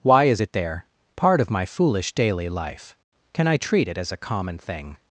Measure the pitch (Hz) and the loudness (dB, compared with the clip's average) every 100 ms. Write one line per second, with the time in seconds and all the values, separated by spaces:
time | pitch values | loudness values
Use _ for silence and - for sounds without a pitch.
0 | 131 131 143 110 107 104 85 82 - _ | 6 6 6 2 0 -2 -4 -8 -12 _
1 | _ - 190 180 113 101 92 - 170 98 | _ 0 2 4 2 -2 -4 0 0 0
2 | - - 113 90 87 87 78 - - _ | -4 -2 0 0 -4 -6 -8 -10 -20 _
3 | _ _ _ - 160 156 - 208 131 82 | _ _ _ -2 0 0 0 0 0 -4
4 | 90 92 - 104 92 87 - 80 71 76 | -8 -10 -6 -4 -4 -8 -10 -10 -10 -16
5 | _ | _